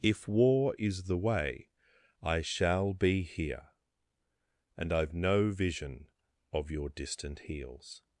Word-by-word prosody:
If 110 0 +2
war 130 +6 +5
is 100 -4 -1
the 90 -1 -1
way, 110 +3 -1 0.5
I 80 0 +1
shall 95 +5 +2
be 95 0 +3
here; 80 -2 -6 1.1
And 85 +1 -5
I've 80 -1 +1
no 100 +4 +3
vision 75 -7 -4 0.4
of 75 +1 -3
your 75 -2 -4
distant 70 0 -7
heels. 70 -5 -11
90 Hz, 125 wpm, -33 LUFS, 80-100 Hz, 1.1 s, war